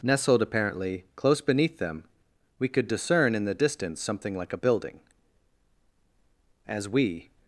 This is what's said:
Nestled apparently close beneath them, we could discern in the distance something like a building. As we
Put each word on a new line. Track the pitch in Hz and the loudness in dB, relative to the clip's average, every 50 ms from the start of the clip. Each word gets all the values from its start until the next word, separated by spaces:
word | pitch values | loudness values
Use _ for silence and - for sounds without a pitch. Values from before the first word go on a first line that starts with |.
| - | 2
Nestled | 123 135 135 - - 127 113 | 2 0 2 4 4 4 4
apparently | 110 - - 110 107 101 - 90 95 92 92 90 - _ _ | 4 0 0 -2 -2 -2 -4 -4 -4 -4 -6 -6 -10 _ _
close | - - 135 151 147 | 0 2 2 2 4
beneath | - - 127 135 160 160 - - | 2 0 2 2 2 0 0 -4
them, | 95 82 80 78 - _ _ _ _ _ _ _ _ _ _ _ | -6 -6 -6 -10 -14 _ _ _ _ _ _ _ _ _ _ _
we | 127 131 | -4 0
could | - 135 117 | 0 0 0
discern | 104 117 101 - - 170 170 147 120 110 | 0 -2 -4 0 2 2 4 4 2 2
in | 107 104 | 0 -2
the | 101 98 | -4 0
distance | - 139 147 - - 101 85 80 - | 0 0 0 0 -4 -6 -8 -6 -6
something | - - 104 98 - 107 98 | -6 -6 -6 -4 -6 -6 -6
like | 92 90 - | -6 -6 -6
a | - | -8
building. | 85 - 127 120 98 - 69 - - _ _ _ _ _ _ _ _ _ _ _ _ _ _ _ _ _ _ _ _ _ _ _ _ _ _ _ _ _ _ _ _ _ | -2 0 2 2 2 -2 -8 -12 -16 _ _ _ _ _ _ _ _ _ _ _ _ _ _ _ _ _ _ _ _ _ _ _ _ _ _ _ _ _ _ _ _ _
As | - 107 107 98 | -8 -6 -6 -6
we | 101 101 139 135 101 85 82 - _ _ _ _ | 0 0 2 2 2 -2 -8 -12 _ _ _ _